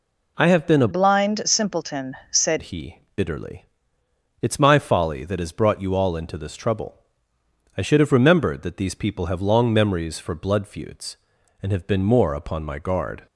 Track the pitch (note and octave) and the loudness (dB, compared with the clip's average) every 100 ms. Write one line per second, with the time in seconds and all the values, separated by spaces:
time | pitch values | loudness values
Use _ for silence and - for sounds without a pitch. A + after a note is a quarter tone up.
0 | _ _ _ - D#3+ F3+ - D3+ A2+ F3+ | _ _ _ 0 4 4 4 4 4 4
1 | G3 G3+ G3+ G#3+ - - G#3 E3+ - C#3+ | 4 4 2 -2 -2 -2 0 -4 -6 -8
2 | C3 C3 - - - D#3+ - F2 C2+ - | -8 -12 -4 -2 0 -2 -4 -10 -10 -16
3 | _ - E2+ C#2+ G1+ - _ _ _ _ | _ -6 -4 -4 -10 -16 _ _ _ _
4 | _ _ _ _ A#2 - C#3+ D3 - G2+ | _ _ _ _ -6 2 4 4 4 0
5 | E2 C#2 D#2 F#2 E2 - G#2+ F#2+ F#2+ F#2+ | 0 -4 -6 -6 -6 0 0 2 -2 0
6 | F#2+ E2 D#2+ E2+ D2+ - A#2+ A2 B2+ _ | 0 -2 -8 -10 -12 -6 -4 -4 -6 _
7 | _ _ _ _ _ _ _ - G2+ D3+ | _ _ _ _ _ _ _ -8 2 2
8 | D3 C3 C3 F3+ G2+ C#2 F2 - F#2 - | 4 6 6 4 2 -4 -8 -4 -6 -2
9 | G#2+ F#2+ F2 F2+ G2 A2+ A#2+ G#2+ G#2 F2+ | -6 -4 -4 -2 2 2 4 2 2 0
10 | E2 D#2+ - E2 F#2+ G#2 G2 E2 - - | -4 -8 -10 -6 -2 -2 -2 -12 -14 -14
11 | - - _ _ _ _ G2 G2+ - G2 | -16 -16 _ _ _ _ -4 -4 0 0
12 | F#2+ B2 F2 C#2+ - E2 D#2 C#2+ - F#2 | 4 4 2 -2 -6 -8 -6 -8 -4 -4
13 | A#1+ G#1+ _ | -4 -10 _